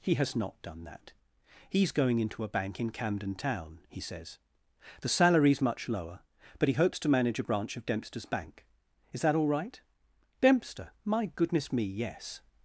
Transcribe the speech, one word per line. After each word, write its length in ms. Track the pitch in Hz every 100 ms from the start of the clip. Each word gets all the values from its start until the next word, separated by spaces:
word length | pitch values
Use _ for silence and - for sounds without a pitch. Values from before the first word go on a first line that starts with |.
"He 140 | -
has 200 | 135 143
not 260 | 120 92 _
done 220 | 85 82
that. 280 | 82 - - _ _ _ _ - -
He's 220 | 190 180
going 280 | - 127 117
into 240 | 107 -
a 60 | 107
bank 300 | 101 95 98
in 100 | 113
Camden 460 | - 113 104 98
Town, 440 | 98 139 104 78 82 _
he 140 | 92
says. 380 | - 87 80 - _ _ _ _ - -
The 80 | 123
salary's 520 | - 175 170 143 139
much 260 | 127 - -
lower, 340 | 104 82 90 _ _ - -
but 80 | 139
he 60 |
hopes 260 | 123 180 -
to 100 | 151
manage 300 | 131 120 117
a 40 |
branch 340 | 120 107 107 123
of 100 | -
Dempster's 400 | 110 - 120 -
Bank. 400 | 107 82 - _ _ _ _ _
Is 100 | 123
that 140 | 160 156
all 120 | 151
right?" 320 | 147 202 - _ _ _ _ _ _
"Dempster! 520 | 262 262 - - - _
My 220 | 208 220 202
goodness 460 | - 165 160 -
me, 120 | 123
yes." 580 | 101 98 113 - - - _ _